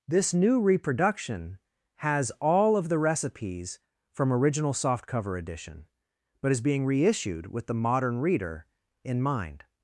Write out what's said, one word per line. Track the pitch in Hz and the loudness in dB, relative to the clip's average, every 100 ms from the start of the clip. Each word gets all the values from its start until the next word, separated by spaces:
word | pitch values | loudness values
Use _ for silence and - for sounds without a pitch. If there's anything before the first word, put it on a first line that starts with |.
| - | 2
This | 175 185 | 0 2
new | 175 202 262 | 2 4 4
reproduction | 196 185 - 120 190 208 - 98 82 95 _ _ _ | 4 2 2 0 0 0 -8 -8 -8 -14 _ _ _
has | _ 151 147 131 - | _ 0 0 -2 -2
all | 151 180 220 | 2 4 4
of | 214 165 | 2 2
the | 165 | 2
recipes | 156 160 135 - 101 90 90 - _ _ _ | 2 0 -4 -6 -8 -8 -10 -14 _ _ _
from | - 135 | -2 2
original | 123 143 143 151 | 4 2 2 -2
softcover | 131 139 123 - 123 101 90 | 0 -2 -2 -2 -4 -4 -6
edition, | 85 80 - 78 80 _ _ _ _ _ | -6 -10 -12 -18 -20 _ _ _ _ _
but | 135 | -2
is | 131 | 0
being | 143 139 | 0 0
reissued | 135 139 180 226 107 82 90 | 2 4 2 2 -4 -6 -6
with | 113 - | -10 -4
the | |
modern | 117 117 131 127 120 | -2 0 0 0 -2
reader | 160 170 90 80 - _ _ _ | 0 -2 -2 -8 -16 _ _ _
in | - 123 | -4 -2
mind. | 139 131 82 71 - _ | 0 -2 -6 -12 -20 _